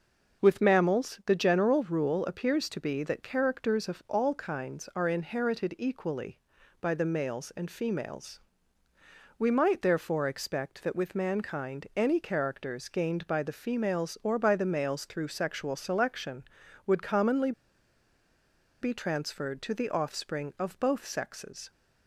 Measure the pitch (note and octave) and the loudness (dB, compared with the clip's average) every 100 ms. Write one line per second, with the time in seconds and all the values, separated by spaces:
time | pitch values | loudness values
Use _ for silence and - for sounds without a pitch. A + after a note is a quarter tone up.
0 | _ _ _ _ G3 - G#3 F#3+ F3 G#3 | _ _ _ _ 4 6 6 8 6 4
1 | C4 - - F#3+ G3+ F3+ G#3+ D4 F#3+ E3 | 0 -6 0 4 4 4 6 4 2 0
2 | C#3+ E3+ E3+ F3+ B3 D4 - - D3+ C#3 | 2 0 -2 -2 0 0 -2 -4 -2 -2
3 | D3+ D3 - C4 C4 C4 A#3 A3 G3 F3 | -2 -6 -4 0 0 0 0 0 -2 -8
4 | - G#3 C4 C#4+ - C#3+ C3 C#3 - F#3 | -2 0 0 -2 -6 -6 -6 -10 -10 -2
5 | F3 E3+ E3 A#3+ A#3+ A3+ F3+ F3+ C4 - | 0 0 -2 -2 0 0 -4 -2 -4 -2
6 | E3+ C3+ G#2 - _ _ - _ F3 D#3+ | -4 -4 -6 -12 _ _ -20 _ -2 0
7 | E3 E3 C3+ A#2+ - - F3 - A#3 F3+ | 0 0 -2 -4 -8 -8 -8 -4 -2 -2
8 | - - - - _ _ _ _ _ _ | -4 -10 -14 -20 _ _ _ _ _ _
9 | - - - _ A3+ A#3+ E4+ F#4+ F#3 E3+ | -20 -20 -20 _ 2 4 4 4 2 2
10 | - D#3+ C#3 - - D3 C#3 - E3+ E3 | 2 0 0 -4 -6 -4 -6 -6 -4 -2
11 | F3+ G3 F#3 G3+ G#3 D3+ C3 C#3 - - | -2 -2 0 -2 -4 -6 -6 -8 -6 0
12 | A#3+ E4 - E3+ C#3 - C#3 B2 - F#3+ | 2 2 0 0 0 -4 -8 -8 -4 -2
13 | E3 E3+ - D#3 D3+ - - A#3+ G#3 F3 | 0 -2 0 -2 -2 -6 -4 -2 0 0
14 | E3 - G#3+ A3+ A3 G3+ F#3+ D#3+ C#3 C#3 | -2 -4 -2 2 4 4 2 2 0 -2
15 | - - D3+ - D#3+ - D3 C3+ - F#3 | -4 -6 -6 -2 -4 -2 -6 -6 -2 0
16 | B3+ - - C3 - - - - - F#3+ | 0 -2 -10 -10 -14 -20 -20 -10 0 0
17 | - G#3 G#3+ C4+ C4+ A#3+ _ _ _ _ | 4 4 4 4 2 -2 _ _ _ _
18 | _ _ _ _ _ _ _ _ B3 A#3 | _ _ _ _ _ _ _ _ -4 -2
19 | F#3 D3+ D3 - C#3 C3+ - G#3+ A#3+ E3 | -2 -2 -2 -6 -6 -6 -4 -2 0 0
20 | D3 - - D3+ C#3+ - F#3 - B3 C#4 | 0 -4 -6 -6 -6 -6 -6 0 0 0
21 | - - - - - - - _ _ _ | -2 -6 -6 -10 -14 -16 -18 _ _ _